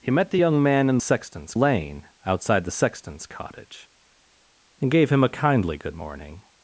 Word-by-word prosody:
He -, -, -6 dB
met 185 Hz, +9 st, +1 dB
the 185 Hz, -, +1 dB
young 165 Hz, -5 st, +3 dB
man 140 Hz, -1 st, +3 dB
in 130 Hz, -1 st, +2 dB
sexton's 75 Hz, -9 st, -4 dB
lane 80 Hz, -, -1 dB, 0.2 s
outside 95 Hz, 0 st, 0 dB
the 85 Hz, -, -8 dB
sexton's -, -, -4 dB
cottage, -, -, -17 dB, 0.9 s
and 130 Hz, -, -2 dB
gave 160 Hz, -3 st, +4 dB
him 135 Hz, -2 st, +4 dB
a -, -, +3 dB
kindly 115 Hz, -, 0 dB
good 80 Hz, -, -10 dB
morning. 75 Hz, +4 st, -15 dB
120 Hz, 170 wpm, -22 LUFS, -, 0.9 s, gave